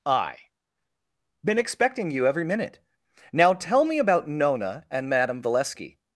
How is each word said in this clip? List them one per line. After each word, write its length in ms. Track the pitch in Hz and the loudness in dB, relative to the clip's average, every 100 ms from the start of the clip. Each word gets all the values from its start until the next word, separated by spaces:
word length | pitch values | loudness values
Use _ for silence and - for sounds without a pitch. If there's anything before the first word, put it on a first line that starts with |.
I 320 | - 131 78 64 _ _ _ _ _ _ _ _ _ _ | 0 0 -2 -10 _ _ _ _ _ _ _ _ _ _
been 160 | - 220 | -2 -2
expecting 500 | 226 - 247 254 175 | -2 0 -2 0 -4
you 160 | 135 | 0
every 180 | 127 151 | 0 0
minute. 360 | 165 214 - - _ _ _ _ - | -2 -4 -6 -12 _ _ _ _ -4
Now 220 | 151 175 | 4 4
tell 320 | 185 - 254 | 4 2 2
me 140 | 320 311 | 2 0
about 280 | 208 175 151 | 2 0 0
Nona 560 | 147 147 127 95 113 - | 0 0 0 -4 -8 -6
and 200 | 135 135 | -6 0
Madame 340 | 131 123 123 | 0 0 -2
Valesky." 540 | 120 123 135 - 73 _ _ | 0 0 0 -8 -16 _ _